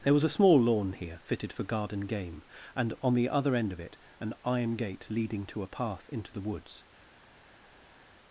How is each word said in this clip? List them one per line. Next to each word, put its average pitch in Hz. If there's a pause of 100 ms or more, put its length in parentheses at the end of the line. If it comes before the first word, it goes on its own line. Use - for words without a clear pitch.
There 139
was 147
a 160
small 185
lawn 110
here 85
fitted -
for 113
garden 104
game, 95 (320)
and 120 (100)
on 123
the 123
other 139
end 113
of 85
it - (220)
an 107 (100)
iron 120
gate 104
leading 107
to 104
a 92
path -
into 113
the 101
woods. 98 (1500)